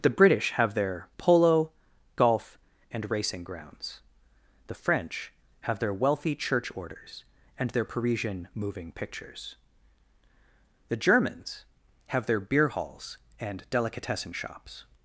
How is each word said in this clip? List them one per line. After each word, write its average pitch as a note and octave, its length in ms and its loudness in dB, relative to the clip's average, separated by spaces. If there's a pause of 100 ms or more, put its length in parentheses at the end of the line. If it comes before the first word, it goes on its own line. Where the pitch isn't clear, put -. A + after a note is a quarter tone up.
The C#3 80 4
British C3+ 420 6
have A2 220 2
their F#2+ 440 -2
polo, E3 540 6 (440)
golf, A#2 420 2 (340)
and G#2+ 200 -6
racing G#2 340 -4
grounds; E2+ 560 -12 (680)
the D#3 60 -8
French - 580 -2 (300)
have A2+ 180 -4
their G#2 140 0
wealthy C#3+ 420 0
church - 400 -2
orders - 480 -14 (340)
and B2 120 -2
their A#2 140 0
Parisian A2 680 -2
moving G2+ 380 -6
pictures; - 640 -12 (1300)
the A#2+ 60 -2
Germans F3+ 680 0 (420)
have B2+ 180 -2
their A2 140 2
beer C#3 300 0
halls - 480 -8 (220)
and G2+ 300 -8
delicatessen A2+ 600 -4
shops. - 540 -14 (180)